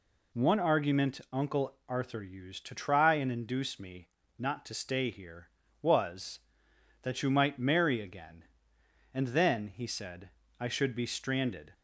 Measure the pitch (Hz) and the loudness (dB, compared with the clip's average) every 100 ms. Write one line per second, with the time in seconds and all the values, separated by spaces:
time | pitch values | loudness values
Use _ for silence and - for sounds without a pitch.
0 | _ _ _ 117 135 208 175 156 147 139 | _ _ _ 0 2 4 4 2 4 2
1 | 139 - - 131 143 143 135 _ - 123 | 2 -2 -6 -2 0 0 -2 _ -6 -4
2 | 123 110 95 95 92 95 - - - 143 | -4 -8 -10 -12 -14 -14 -12 -8 2 6
3 | 160 156 131 120 113 127 135 - 95 90 | 6 6 0 -2 -2 -2 -4 -8 -12 -14
4 | 87 _ _ - 127 147 - - - 131 | -18 _ _ -6 -4 -4 -8 -10 -2 -2
5 | 131 98 87 85 - _ _ _ 156 143 | -2 -4 -14 -16 -20 _ _ _ 4 4
6 | 92 92 - - _ _ _ _ _ _ | 2 -8 -12 -14 _ _ _ _ _ _
7 | 127 123 139 139 143 143 131 165 165 120 | -6 -2 2 4 2 2 2 2 2 0
8 | 101 92 80 82 - _ _ _ _ _ | -4 -12 -16 -20 -20 _ _ _ _ _
9 | _ 131 131 131 175 120 104 95 117 - | _ -2 0 4 4 2 -4 -8 -6 -6
10 | 98 87 92 _ _ _ 120 - 139 113 | -8 -10 -16 _ _ _ -6 0 0 0
11 | 120 - - 131 127 90 76 - | -4 -4 -2 0 0 -4 -14 -20